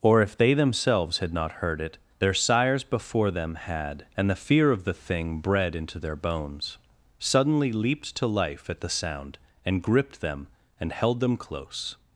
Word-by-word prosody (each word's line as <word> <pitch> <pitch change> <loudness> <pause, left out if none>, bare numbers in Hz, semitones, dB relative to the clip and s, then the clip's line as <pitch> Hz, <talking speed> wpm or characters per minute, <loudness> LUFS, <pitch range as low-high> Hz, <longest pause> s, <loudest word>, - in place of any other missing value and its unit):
Or 110 0 +8
if 105 0 0
they 120 +4 +6
themselves 110 - +3
had 90 -4 -4
not 80 -2 -2
heard 80 -3 -3
it, 80 0 -7 0.2
their 95 0 +3
sires 125 +7 +4
before 110 -4 0
them 80 -2 -5
had, 80 -3 -7
and 95 +1 +2
the 95 - +2
fear 145 +10 +5
of 105 -8 -1
the 95 - -1
thing 80 -3 -4
bred 95 0 +1
into 80 -2 -7
their 80 -1 -6
bones 75 -2 -5 0.4
suddenly 140 0 +3
leaped 115 +7 -2
to - - -1
life 100 -10 -2
at - - -6
the - - -6
sound 70 -1 -4 0.3
and 90 -1 -1
gripped 135 +7 +2
them 70 -4 -5 0.3
and 80 +1 -4
held 120 +5 +1
them 125 -1 +2
close. - - -8
95 Hz, 185 wpm, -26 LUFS, 80-120 Hz, 0.4 s, Or